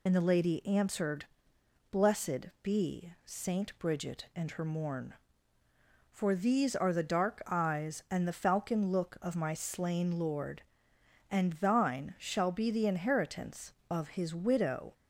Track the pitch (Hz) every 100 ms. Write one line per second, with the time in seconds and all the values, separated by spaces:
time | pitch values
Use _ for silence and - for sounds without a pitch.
0 | 190 180 175 175 170 160 - 202 196 -
1 | 156 147 - _ _ _ _ _ _ 196
2 | 208 208 - 131 - _ 196 208 160 139
3 | 175 170 - - - 180 202 - 170 147
4 | 139 131 - - 160 - 160 156 156 131
5 | 123 - _ _ _ _ _ _ _ _
6 | _ - 202 190 220 262 277 - 185 170
7 | 160 170 202 - - 175 165 151 156 156
8 | - 185 175 170 233 202 - 220 190 185
9 | 175 - 180 175 156 160 - - 175 175
10 | 175 170 165 147 139 143 - _ _ _
11 | _ _ _ 196 185 156 196 233 170 131
12 | 143 - - - 180 180 226 226 214 185
13 | 196 247 165 - - - - _ _ 170
14 | 147 - 165 170 202 262 165 123 - _